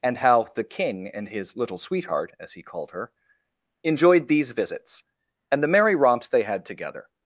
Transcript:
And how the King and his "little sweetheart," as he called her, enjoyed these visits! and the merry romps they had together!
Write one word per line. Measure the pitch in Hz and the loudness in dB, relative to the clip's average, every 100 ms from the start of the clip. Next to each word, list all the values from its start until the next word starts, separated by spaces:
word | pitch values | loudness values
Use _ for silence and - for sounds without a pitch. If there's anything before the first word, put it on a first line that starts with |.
And | 127 120 | -2 2
how | 131 120 110 | 4 4 2
the | - | -6
King | 107 - 175 95 95 | -8 -4 -4 -4 -10
and | 104 98 | -10 -10
his | 104 95 | -10 -10
"little | - 113 90 | -6 -6 -6
sweetheart," | - 185 - 76 85 _ | -6 -6 -2 -4 -4 _
as | - | -18
he | 90 | -18
called | - 87 76 | -12 -12 -10
her, | 90 117 _ _ _ _ _ _ _ | -10 -12 _ _ _ _ _ _ _
enjoyed | 160 147 175 175 135 | -2 4 6 6 4
these | 151 127 | 0 0
visits! | 113 95 - - - _ _ _ _ _ | -4 -4 -6 -10 -14 _ _ _ _ _
and | 139 | -2
the | 147 | 2
merry | 196 214 | 4 4
romps | 175 131 120 - | 4 4 4 0
they | 123 | 0
had | 107 98 | 0 -6
together! | - 85 78 - - _ | -6 -12 -12 -12 -20 _